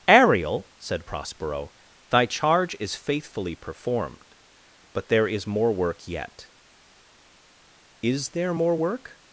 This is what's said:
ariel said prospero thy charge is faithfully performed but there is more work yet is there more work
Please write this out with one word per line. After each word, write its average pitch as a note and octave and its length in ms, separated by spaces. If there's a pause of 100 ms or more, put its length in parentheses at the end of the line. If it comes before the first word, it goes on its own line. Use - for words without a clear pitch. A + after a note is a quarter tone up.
ariel D#3 720
said E2+ 280
prospero D2 680 (360)
thy B2 160
charge E3+ 540
is G2+ 160
faithfully G#2 640
performed F2 800 (560)
but - 160
there A2 180
is G2+ 180
more G#2+ 280
work F2 340
yet - 440 (1500)
is C3 280
there F3 260
more E3+ 220
work E3+ 460 (120)